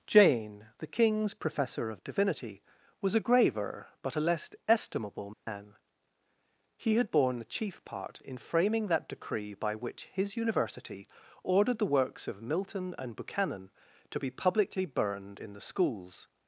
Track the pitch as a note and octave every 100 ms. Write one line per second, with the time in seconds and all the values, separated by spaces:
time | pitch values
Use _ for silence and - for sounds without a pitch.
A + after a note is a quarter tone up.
0 | - G#3 F#3+ A#2+ G#2+ G#2 A2+ _ D#3+ -
1 | A3+ G#3+ G#3 - D#3+ - C3 - A2+ G#2
2 | - C3+ G3+ D3 A#2 G2 _ _ _ _
3 | G3 G#3 G3 B3 F#3+ G#2 G2+ - - _
4 | C3 D#3 D#3 E3+ - - - A3 - C#3
5 | G#2+ - G2+ G#2+ - G#2 G#2 G#2 _ _
6 | _ _ _ _ _ _ _ _ A3 A3
7 | A#3+ D#3+ C3 B2 A2+ - G#3+ - - G#2
8 | F#2+ - - B2+ - E3 G3 A3+ G#3 E3
9 | - C3+ - A#2 G#2 G2+ G#2+ G#2+ A#2 -
10 | - - G3+ A#3 A3+ F3 A#2 - - G2
11 | - - - - - F#3 G#3+ A3+ F#3 C#3
12 | C3 - - G2+ A2+ E3 G3 F#3+ F3+ -
13 | C3 A2 - - F#3 G2 F#2+ _ _ _
14 | _ - C3 - F#3 G3 G3+ G3 F3+ C3
15 | G#2 G2+ G2 G2+ G#2 G2+ - - E3+ G#2+
16 | F2+ - - _